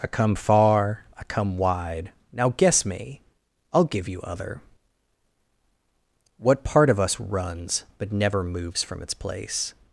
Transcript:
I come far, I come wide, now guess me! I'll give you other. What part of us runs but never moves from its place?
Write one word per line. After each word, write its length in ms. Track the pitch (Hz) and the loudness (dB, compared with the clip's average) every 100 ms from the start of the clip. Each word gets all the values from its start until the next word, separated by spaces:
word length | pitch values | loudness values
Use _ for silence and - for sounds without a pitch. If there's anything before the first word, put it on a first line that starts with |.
I 40 | - | -6
come 260 | - 110 | 0 2
far, 680 | 98 - 107 107 107 101 107 - - | 2 4 6 6 4 2 -4 -12 -20
I 60 | |
come 340 | - - 101 92 | -6 -2 -2 0
wide, 540 | 92 90 87 82 95 _ _ | 0 0 -4 -8 -8 _ _
now 200 | 117 123 - | -2 -2 4
guess 280 | 185 - | 4 4
me! 360 | 98 87 123 139 _ _ _ _ _ | 0 -8 -12 -16 _ _ _ _ _
I'll 120 | 160 | 2
give 240 | 170 101 92 | 2 0 -6
you 120 | 90 | -10
other. 400 | - 90 95 - _ _ _ _ _ _ _ _ _ _ _ _ _ _ _ _ _ _ | -10 -10 -10 -12 _ _ _ _ _ _ _ _ _ _ _ _ _ _ _ _ _ _
What 260 | 110 139 | 2 2
part 260 | - 151 147 | 4 4 6
of 100 | 101 | 4
us 200 | 95 - | 0 -2
runs 640 | 101 98 90 85 87 - - _ | -4 -4 -4 -8 -6 -8 -8 _
but 140 | 101 | -6
never 320 | 104 104 98 | 0 0 0
moves 380 | 90 87 85 - | -2 -6 -6 -8
from 200 | - 87 | -8 -10
its 100 | - | -10
place? 600 | - - 95 101 - - _ _ | -10 -8 -8 -8 -8 -8 _ _